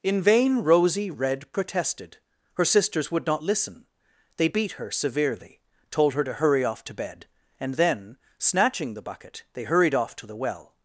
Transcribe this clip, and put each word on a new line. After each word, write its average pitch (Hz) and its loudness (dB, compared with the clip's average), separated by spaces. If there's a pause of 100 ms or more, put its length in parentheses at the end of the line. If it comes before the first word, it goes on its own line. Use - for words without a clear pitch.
In 196 0
vain 247 4
Rosy 175 4
red 135 -4
protested. 180 -4 (380)
Her 175 2
sisters 170 2
would 160 -2
not 151 -2
listen. 156 -4 (520)
They 160 2
beat 208 -2
her 113 -8
severely, 127 -2 (300)
told 147 2
her 143 0
to 131 -4
hurry 139 4
off 110 -4
to 117 -14
bed, 98 -10 (320)
and 135 -4
then, 127 0 (220)
snatching 175 0
the 104 -10
bucket, - -14 (120)
they 123 -8
hurried 160 2
off 120 0
to - -16
the 107 -12
well. 107 -6 (100)